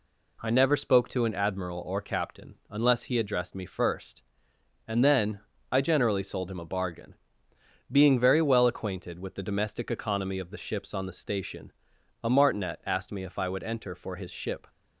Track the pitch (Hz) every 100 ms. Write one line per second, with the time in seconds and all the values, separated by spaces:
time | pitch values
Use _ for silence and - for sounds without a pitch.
0 | _ _ _ - 113 120 131 139 - 127
1 | 120 127 117 95 101 98 90 87 87 98
2 | - 95 87 - 92 95 _ 104 120 120
3 | - 120 101 95 87 95 90 - 117 80
4 | - - _ _ _ _ _ _ - 113
5 | 139 139 104 101 _ _ _ 131 139 151
6 | 120 98 95 98 92 92 85 - 92 85
7 | - - _ _ _ _ _ _ _ 131
8 | 147 127 123 151 151 127 123 - 107 95
9 | - 85 95 - 98 101 107 - - 95
10 | 117 101 95 95 87 98 - 104 - 98
11 | 95 - - 101 92 82 - _ _ _
12 | _ _ 117 131 143 101 92 80 - 92
13 | - 98 92 - 92 95 104 113 98 87
14 | 95 90 90 - 120 92 - _ _ _